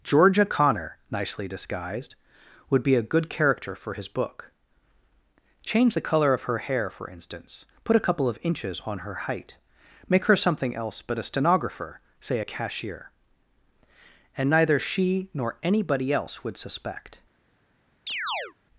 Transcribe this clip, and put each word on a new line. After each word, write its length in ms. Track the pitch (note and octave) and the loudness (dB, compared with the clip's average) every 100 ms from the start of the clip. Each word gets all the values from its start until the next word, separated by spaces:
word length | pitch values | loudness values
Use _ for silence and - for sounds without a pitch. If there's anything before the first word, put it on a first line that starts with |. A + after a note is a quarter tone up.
Georgia 420 | - D3 F#3 F#3+ | 4 6 8 6
Connor, 520 | G3+ - D3 G#2 D#2+ - _ | 2 4 2 2 -6 -14 _
nicely 360 | G#2 G2+ - G2 | -4 -4 -4 -6
disguised, 680 | F#2 - F#2 F2 G#2+ - - _ _ - - _ | -8 -6 -6 -6 -8 -10 -16 _ _ -20 -20 _
would 140 | C3+ | 0
be 120 | C3+ | 4
a 80 | B2+ | 2
good 260 | A2 D#3+ D#3+ | 2 0 0
character 460 | - D3 B2+ - | 0 2 2 -6
for 180 | F#2+ - | -10 -8
his 140 | G2+ G2 | -8 -6
book. 440 | C3+ A#2 - - _ _ _ _ _ _ _ _ _ _ _ | -4 -4 -6 -20 _ _ _ _ _ _ _ _ _ _ _
Change 320 | - A3 B3 | -2 4 4
the 80 | E3+ | 2
color 320 | - D#3 D3 | 0 2 4
of 120 | B2+ | 2
her 140 | - A#2 | 0 -4
hair, 300 | - C3 G2 | -2 -2 -4
for 220 | - G2+ | -8 -14
instance, 540 | F2 - E2+ - - - _ | -12 -12 -12 -10 -14 -14 _
put 140 | - A3 | 2 4
a 100 | |
couple 240 | G3+ E3+ C3 | 4 0 0
of 100 | A2 | 0
inches 400 | E3+ E3 G2+ F2 | -2 -2 -4 -6
on 160 | - G2 | -6 -8
her 140 | F#2+ | -8
height, 420 | G2 - G#2+ - - _ _ _ - - | -8 -6 -6 -10 -20 _ _ _ -20 0
make 180 | F#3 F#3 | 2 4
her 100 | G3 | 4
something 400 | F#3 D3+ C3 A#2+ | 4 0 -4 -4
else 240 | A2 - | -6 -8
but 180 | - A2+ | -6 -4
a 40 | |
stenographer, 800 | - C#3 D3+ F3+ B2 - D#2+ - _ _ | -2 0 4 2 0 -6 -12 -12 _ _
say 200 | - B2 | -4 -4
a 60 | |
cashier 680 | G#2 - A2+ - A2 E2 - _ _ _ _ _ _ _ _ _ - _ _ - | -4 -6 -6 -6 -8 -10 -16 _ _ _ _ _ _ _ _ _ -20 _ _ -2
and 140 | C3+ | 2
neither 300 | D#3+ D#3 C#3+ | 4 4 2
she 480 | - - F#3 F#3+ F#3+ | 2 0 2 0 -4
nor 280 | C#3+ A#2 - | -4 -4 -2
anybody 500 | F3 G#3+ D#3+ C3+ C3 | 0 0 2 -2 0
else 320 | C#3 F2+ - | -2 -2 -8
would 140 | A#2 - | -6 -6
suspect. 600 | - - - F2 - - _ _ _ _ _ _ _ _ - A#5+ C6+ G5+ G#4 _ _ | -6 -6 -6 -10 -16 -20 _ _ _ _ _ _ _ _ -6 -4 -4 -6 -8 _ _